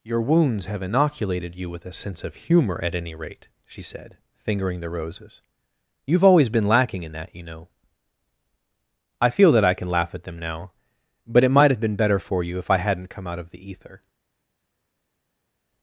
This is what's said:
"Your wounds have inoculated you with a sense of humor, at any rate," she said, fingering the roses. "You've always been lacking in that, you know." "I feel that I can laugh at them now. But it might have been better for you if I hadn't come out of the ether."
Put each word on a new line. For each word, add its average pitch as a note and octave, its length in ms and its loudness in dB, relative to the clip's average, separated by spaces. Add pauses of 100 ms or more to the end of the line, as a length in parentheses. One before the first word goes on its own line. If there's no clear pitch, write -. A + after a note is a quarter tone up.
"Your A2+ 180 -2
wounds C3 440 2
have G2+ 160 -6
inoculated F#2+ 720 -2
you F2+ 140 -8
with E2+ 160 -12
a F2+ 80 -10
sense - 300 -8
of E2+ 100 -8
humor, G#2 500 2
at F2 120 -4
any E2+ 180 -6
rate," D#2+ 360 -14 (180)
she - 160 -14
said, - 340 -12 (160)
fingering F#2+ 460 -4
the E2+ 100 -6
roses. E2 540 -8 (640)
"You've E3 160 2
always F3 260 8
been G#2+ 180 0
lacking A2 360 2
in D#2+ 100 -10
that, D#2 240 -10
you F2 80 -12
know." E2 240 -12 (1500)
"I B2 80 4
feel F3 240 6
that G#2+ 140 6
I F2+ 80 4
can F#2 160 -6
laugh E2+ 240 -2
at F2 80 -10
them F2 160 -12
now. E2 340 -8 (540)
But A#2+ 180 4
it B2+ 60 2
might C#3 220 6
have A2+ 80 -2
been G#2+ 160 0
better G#2 240 2
for F2+ 240 -4
you F2 160 -4
if - 100 -10
I F#2+ 80 4
hadn't F#2 300 -4
come F#2+ 180 -14
out F2 140 -6
of E2+ 100 -14
the G2 220 -16
ether." - 320 -18 (1800)